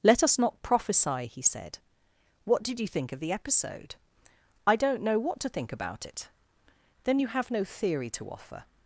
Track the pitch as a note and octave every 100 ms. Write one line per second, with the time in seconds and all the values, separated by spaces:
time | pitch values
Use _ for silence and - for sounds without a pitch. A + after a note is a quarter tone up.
0 | G#3 - D#4 - A#3+ - - B3 - -
1 | D3+ C3 A#2+ - - G#2+ F2 - _ _
2 | _ _ _ _ - A#3 A3 A#3+ G#3+ E3+
3 | B2+ C3+ D#3+ G3 - - - - - -
4 | _ _ - _ _ _ - A3 C4+ B3+
5 | G#3+ A3 C#4 - C4+ E3+ A#2+ - F2+ -
6 | - - - _ _ _ _ _ _ _
7 | - C4+ B3+ C4 A#3+ A3+ G3 - G3 D3+
8 | A#2+ - G#2 - - A#2 - _